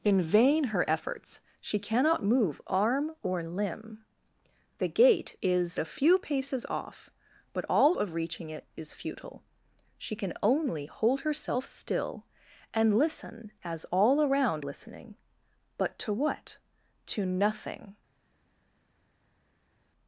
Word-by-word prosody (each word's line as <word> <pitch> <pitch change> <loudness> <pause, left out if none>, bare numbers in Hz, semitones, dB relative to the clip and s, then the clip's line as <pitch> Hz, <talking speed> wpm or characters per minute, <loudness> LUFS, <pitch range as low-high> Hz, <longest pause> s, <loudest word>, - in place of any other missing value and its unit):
In 200 -3 +4
vain 235 - +4
her 175 - +1
efforts, 160 +1 -3 0.2
she 210 - -2
cannot 240 +8 +1
move 210 - +2
arm 245 +11 +1
or 185 -2 -2
limb. 210 +5 -5 0.7
The - - 0
gate 485 -1 +4
is 180 -1 +1
a - - +1
few 320 - +3
paces 275 -6 0
off, - - -7 0.4
but - - -3
all 300 +5 +5
of 190 -5 -2
reaching 165 -1 -4
it 155 - -10
is 155 -2 -6
futile. - - -9 0.5
She 215 - -5
can 195 -5 -4
only 260 - +1
hold 235 - 0
herself 295 -3 0
still - - -3 0.5
and 220 -2 +3
listen 230 -6 0
as 165 -2 -3
all 220 - +4
around 270 - +1
listening. 140 0 -9 0.6
But - - -2
to 215 - -1
what? 275 +9 -2 0.5
To 200 -3 -1
nothing. 205 +1 -2
215 Hz, 125 wpm, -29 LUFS, 180-270 Hz, 0.7 s, all